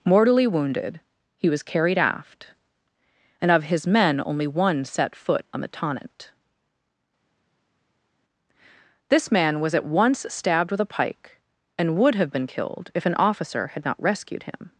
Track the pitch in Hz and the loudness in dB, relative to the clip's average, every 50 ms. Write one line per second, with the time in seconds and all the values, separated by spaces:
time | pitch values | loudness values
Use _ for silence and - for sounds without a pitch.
0 | _ 185 180 208 226 240 247 254 254 233 175 156 143 139 131 - - - - 160 | _ 6 6 6 6 6 4 4 4 2 2 0 0 0 -2 -4 -4 -6 -10 -12
1 | _ _ _ _ _ _ _ _ - 170 147 143 - - - 165 160 175 185 180 | _ _ _ _ _ _ _ _ 0 0 0 0 -4 -4 -2 0 0 2 2 2
2 | 156 107 - - - - - _ - - - _ _ _ _ _ _ _ _ _ | 2 0 0 -4 -10 -18 -20 _ -20 -20 -20 _ _ _ _ _ _ _ _ _
3 | _ _ _ _ _ _ _ _ 175 175 175 160 147 147 180 156 - 175 196 226 | _ _ _ _ _ _ _ _ 2 4 4 2 2 0 -2 -2 0 2 2 4
4 | 202 160 143 139 - - 147 147 147 147 139 165 190 196 165 139 135 - - - | 4 4 2 0 -2 -4 -2 -2 -4 -2 0 0 0 2 0 -2 -4 -4 -2 -2
5 | 143 - - - - - 151 - - _ - - - - - - 170 151 139 - | -2 -2 -4 -8 -2 -2 -2 -2 -2 _ -8 -8 -8 -8 -8 -6 -4 -4 -4 -6
6 | - - _ - - - _ _ _ _ _ _ _ _ _ _ _ _ _ _ | -10 -16 _ -20 -20 -20 _ _ _ _ _ _ _ _ _ _ _ _ _ _
7 | _ _ _ _ _ _ _ _ _ _ _ _ _ _ _ _ _ _ _ _ | _ _ _ _ _ _ _ _ _ _ _ _ _ _ _ _ _ _ _ _
8 | _ _ _ _ _ _ _ _ _ _ _ _ _ - - - _ _ _ _ | _ _ _ _ _ _ _ _ _ _ _ _ _ -20 -20 -20 _ _ _ _
9 | _ _ 277 320 - - 226 185 165 156 151 151 156 160 160 160 - 147 151 180 | _ _ 2 2 4 2 2 4 4 2 2 0 -2 0 0 0 -2 0 2 2
10 | 220 254 269 - - - - - - 185 165 165 175 175 202 190 208 - - - | 4 2 2 0 -6 -12 -12 -6 -2 0 0 0 0 -2 -2 -4 -4 -4 -2 -2
11 | 135 - - _ - - - _ _ _ _ _ _ _ _ - 175 165 160 175 | -2 -2 -4 _ -20 -20 -20 _ _ _ _ _ _ _ _ -2 -2 0 2 4
12 | 240 294 233 196 180 139 - 135 131 127 - - - - - - 180 - _ 180 | 2 2 4 2 -2 -2 -2 -4 -6 -4 -6 -6 -6 -6 -8 -12 -14 -6 _ -2
13 | - 175 170 - 170 208 208 - - - - 120 95 - - 151 147 143 - - | -2 -2 0 2 0 0 0 -2 -8 -6 -6 -6 -6 -6 -8 -6 -6 -6 -6 -2
14 | - 185 208 - - - - - - - - - - 175 _ | -2 -2 -2 -2 -8 -12 -12 -12 -10 -12 -14 -14 -18 -20 _